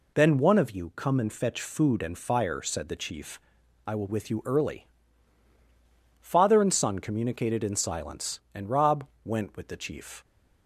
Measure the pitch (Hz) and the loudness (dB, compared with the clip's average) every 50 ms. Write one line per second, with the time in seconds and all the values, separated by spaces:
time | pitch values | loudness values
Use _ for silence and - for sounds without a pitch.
0 | _ _ _ 143 151 160 151 131 135 180 214 214 147 - 104 92 87 82 _ - | _ _ _ 6 6 6 6 6 6 6 6 6 4 0 -4 -8 -8 -8 _ -4
1 | - 139 135 131 117 107 - - - 120 - - - - - - 156 143 117 98 | -2 0 2 2 0 -2 -4 -2 -4 -4 -4 -6 -12 -8 0 2 2 2 2 0
2 | - 82 87 - - - 123 123 110 87 73 67 - - - - 76 76 87 - | -2 -6 -8 -10 -4 -2 0 0 0 0 -2 -4 -6 -6 -6 -6 -6 -6 -8 -8
3 | - - 80 73 71 - - - _ _ _ _ _ _ _ _ _ 107 110 107 | -8 -10 -10 -10 -12 -14 -16 -18 _ _ _ _ _ _ _ _ _ -6 -6 -4
4 | 101 95 107 107 - - 113 107 - - 127 151 147 92 65 - _ _ _ _ | -4 -4 -4 -6 -4 -4 -6 -6 -2 0 0 0 0 0 -6 -10 _ _ _ _
5 | _ _ _ _ _ _ _ _ _ _ _ _ _ _ _ _ _ _ _ _ | _ _ _ _ _ _ _ _ _ _ _ _ _ _ _ _ _ _ _ _
6 | _ _ _ _ _ - - 170 185 208 220 214 202 190 - - - 113 98 90 | _ _ _ _ _ 2 4 4 6 8 6 6 6 4 2 2 0 0 -2 -4
7 | - - 104 110 117 123 120 - 127 113 113 110 110 101 101 - - 107 85 82 | -4 -4 -4 -2 -2 -4 -4 -2 -2 -2 0 0 -2 -2 -2 -2 -4 -4 -4 -6
8 | 76 73 - - - - - - _ _ _ 104 98 98 123 143 151 151 151 143 | -8 -10 -12 -10 -10 -10 -10 -12 _ _ _ -10 -6 -2 2 4 4 4 4 2
9 | 135 _ _ _ _ 101 113 110 104 - - - - - 90 - - - 76 69 | -2 _ _ _ _ -2 -2 -2 -2 -4 -8 -14 -12 -12 -12 -10 -10 -12 -12 -12
10 | - - - - _ _ _ _ _ _ _ _ _ | -14 -16 -18 -18 _ _ _ _ _ _ _ _ _